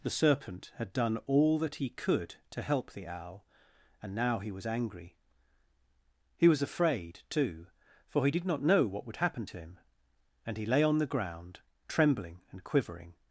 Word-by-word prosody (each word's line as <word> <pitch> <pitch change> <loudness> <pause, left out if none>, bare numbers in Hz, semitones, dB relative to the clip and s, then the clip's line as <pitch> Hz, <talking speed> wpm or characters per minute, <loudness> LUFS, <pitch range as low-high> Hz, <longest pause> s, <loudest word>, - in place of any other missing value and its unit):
The - - -2
serpent 140 - +1
had 110 -5 -6
done 115 -2 0
all 155 +3 +5
that 155 -2 -2
he 135 -3 -3
could - - -2 0.2
to - - -6
help 145 -3 -2
the 95 -3 -11
owl, 90 +3 -11 0.6
and 95 - -9
now 120 0 +1
he 105 +2 -7
was 95 +3 -9
angry. 100 -7 -5 1.2
He 170 - +7
was 155 -4 +6
afraid, 140 - -1
too, 90 - -1 0.4
for 145 -2 0
he 140 - +5
did 170 +3 -2
not 160 -7 -1
know 170 - +6
what 100 +1 -7
would - - -11
happen - - -1
to 90 - -11
him, 85 +3 -16 0.7
and 110 -1 -6
he 105 - -5
lay 130 +6 +4
on 155 0 +4
the 155 - +2
ground 90 - -5 0.3
trembling 105 - +2
and 95 -1 -15
quivering. 85 - -2
115 Hz, 180 wpm, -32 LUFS, 90-145 Hz, 1.2 s, He